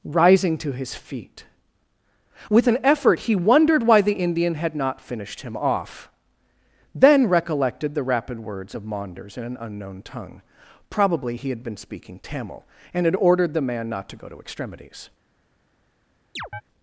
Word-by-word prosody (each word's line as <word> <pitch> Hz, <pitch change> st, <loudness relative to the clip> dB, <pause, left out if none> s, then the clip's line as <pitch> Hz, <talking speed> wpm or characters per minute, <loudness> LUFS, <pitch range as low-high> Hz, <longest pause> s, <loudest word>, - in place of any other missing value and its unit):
Rising 175 Hz, +1 st, +4 dB
to 150 Hz, -, -5 dB
his 130 Hz, -1 st, -7 dB
feet -, -, -13 dB, 1.0 s
with 230 Hz, +4 st, +5 dB
an 240 Hz, +2 st, +3 dB
effort 285 Hz, -1 st, +4 dB
he 225 Hz, -, 0 dB
wondered 255 Hz, -, +5 dB
why 225 Hz, -2 st, +7 dB
the 205 Hz, +1 st, +1 dB
Indian 175 Hz, -3 st, -1 dB
had 160 Hz, +1 st, -4 dB
not 135 Hz, -3 st, -4 dB
finished 110 Hz, -6 st, -10 dB
him -, -, -10 dB
off, -, -, -4 dB, 0.9 s
then 275 Hz, -1 st, +7 dB
recollected 155 Hz, -, -1 dB
the 145 Hz, -, -2 dB
rapid 125 Hz, -1 st, -3 dB
words 100 Hz, -3 st, -11 dB
of 105 Hz, -, -9 dB
Maunders 100 Hz, -2 st, -10 dB
in 120 Hz, -, -7 dB
an 125 Hz, +2 st, -8 dB
unknown 105 Hz, -4 st, -11 dB
tongue. -, -, -13 dB, 0.5 s
Probably 170 Hz, -, 0 dB
he 135 Hz, +3 st, -7 dB
had 120 Hz, -2 st, -6 dB
been 115 Hz, -4 st, -9 dB
speaking -, -, -14 dB
Tamil -, -, -10 dB, 0.3 s
and 175 Hz, -1 st, 0 dB
had 165 Hz, -, +2 dB
ordered 180 Hz, -4 st, +3 dB
the 160 Hz, -, +1 dB
man 120 Hz, -4 st, -4 dB
not 100 Hz, -4 st, -7 dB
to -, -, -13 dB
go -, -, -16 dB
to -, -, -17 dB
extremities. -, -, -12 dB
150 Hz, 155 wpm, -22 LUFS, 115-190 Hz, 1.0 s, why